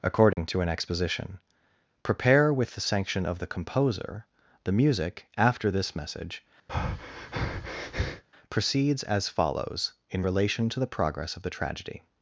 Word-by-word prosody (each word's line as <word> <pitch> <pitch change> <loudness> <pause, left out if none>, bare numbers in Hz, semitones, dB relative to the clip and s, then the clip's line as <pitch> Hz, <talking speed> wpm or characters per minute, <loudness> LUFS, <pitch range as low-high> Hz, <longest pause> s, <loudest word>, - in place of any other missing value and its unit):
According 95 -7 +5
to 90 +3 0
an 85 - +1
exposition 90 +3 -2 0.6
prepare 145 +4 +6
with 125 -4 -1
the 100 - -5
sanction 95 -2 0
of 90 0 -3
the 90 - -6
composer, 110 +1 -1 0.4
the 90 - -1
music, 115 - +2
after 115 -1 +4
this 95 -1 -1
message, - - -8 2.1
proceeds 140 0 +2
as 100 -1 +1
follows - - -1 0.2
in 95 0 -2
relation 100 +4 +2
to 130 - -4
the 130 - +2
progress 75 -10 -2
of - - -14
the - - -4
tragedy - - -6
100 Hz, 135 wpm, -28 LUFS, 90-125 Hz, 2.1 s, prepare